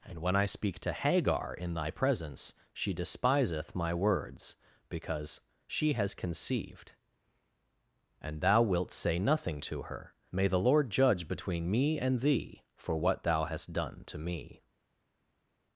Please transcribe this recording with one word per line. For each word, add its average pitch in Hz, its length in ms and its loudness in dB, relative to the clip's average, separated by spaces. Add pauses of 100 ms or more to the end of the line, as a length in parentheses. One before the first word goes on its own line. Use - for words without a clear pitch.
And 82 160 -10
when 90 160 2
I 101 100 4
speak - 340 -2
to 85 140 -2
Hagar 127 600 0
in 87 200 -4
thy 78 180 -2
presence, 82 600 -2 (200)
she - 200 -4
despiseth 87 800 0
my 85 180 0
words, 87 600 0 (340)
because, 76 520 -4 (260)
she 151 260 0
has 107 200 0
conceived, - 800 -4 (1300)
and 76 220 -4
thou 101 200 6
wilt 92 300 2
say 85 260 0
nothing 92 440 0
to 71 220 -4
her; - 320 -10 (140)
may 104 200 2
the 92 100 4
Lord 131 300 4
judge 101 400 2
between 87 420 0
me 139 260 2
and 131 220 0
thee 135 440 0 (120)
for 82 220 -2
what 80 240 2
thou 80 240 2
hast 78 260 -6
done 82 360 -4
to - 100 -10
me. 80 460 -6 (1120)